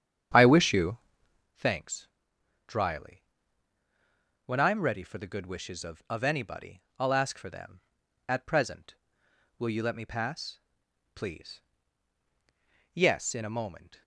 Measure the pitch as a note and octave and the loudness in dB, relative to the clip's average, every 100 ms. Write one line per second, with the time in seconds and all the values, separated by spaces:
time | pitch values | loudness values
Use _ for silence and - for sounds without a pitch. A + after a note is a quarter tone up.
0 | _ _ _ A#2+ B2 D#3+ - G2 E2+ A2+ | _ _ _ 8 10 10 6 2 0 -4
1 | _ _ _ _ _ _ B2+ G2 - - | _ _ _ _ _ _ -4 -4 -8 -16
2 | - _ _ _ _ _ _ A2 F#2 D2+ | -16 _ _ _ _ _ _ -2 -2 -2
3 | - - _ _ _ _ _ _ _ _ | -12 -20 _ _ _ _ _ _ _ _
4 | _ _ _ _ - B2+ D#3+ G#3+ D3+ G2 | _ _ _ _ -6 2 2 2 -2 -2
5 | F2 G2+ F#2 G#2 F2+ F2+ - F2 E2+ E2 | -8 -12 -8 -8 -8 -10 -8 -10 -12 -14
6 | _ A#2 C3 D#3 G#2+ - F#2 F#2+ _ - | _ -4 -2 -2 -6 -12 -14 -20 _ -4
7 | C3 C3+ C3+ - F#2+ F#2 F#2 F#2+ _ _ | 0 0 0 -6 -14 -14 -16 -20 _ _
8 | _ _ - B2+ - D#3+ A#2+ F2 - _ | _ _ -4 -4 2 0 0 -6 -18 _
9 | _ _ _ _ _ _ A#2 A2 A2+ A2 | _ _ _ _ _ _ -2 0 -2 -4
10 | A2 A2+ A#2 D#3+ - - _ _ _ _ | -8 -6 -6 -6 -12 -14 _ _ _ _
11 | _ - G2+ - - - _ _ _ _ | _ -8 -8 -8 -16 -20 _ _ _ _
12 | _ _ _ _ _ _ _ _ _ E3 | _ _ _ _ _ _ _ _ _ 2
13 | F3 F2+ - A#2+ G#2+ A#2 G#2+ D#2 E2+ - | 2 2 -4 -6 -6 -6 -8 -12 -20 -20